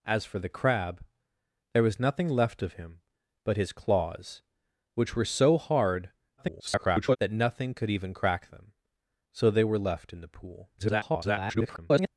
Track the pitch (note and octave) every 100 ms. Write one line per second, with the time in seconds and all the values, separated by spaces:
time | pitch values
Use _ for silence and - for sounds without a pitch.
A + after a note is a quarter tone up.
0 | - A2 - G2+ F2+ - C3 A#2 F2+ F2+
1 | - _ _ _ _ _ _ A#2 A2+ G#2
2 | B2+ - F3 B2+ A#2 - F#2 - E2 E2+
3 | _ _ _ _ - G#2 F#2+ - - G2
4 | E2 E2 - - _ _ _ _ _ -
5 | A#2 - A2 - C3+ D#3+ - D3+ G2 F2+
6 | F2+ _ _ _ - - - - G2+ E2+
7 | - - G2+ A2 A#2+ - B2+ B2 G#2+ G2+
8 | F#2 F#2 F#2+ F2 - G2 G2 _ _ _
9 | _ _ _ - A#2 G#2+ A2 G#2+ G2 E2+
10 | - F2 E2 - F#2 F2+ - _ G#2 G#2+
11 | - D#3+ F#2 G#2 G2 - A2 - E2 E3
12 | F#3+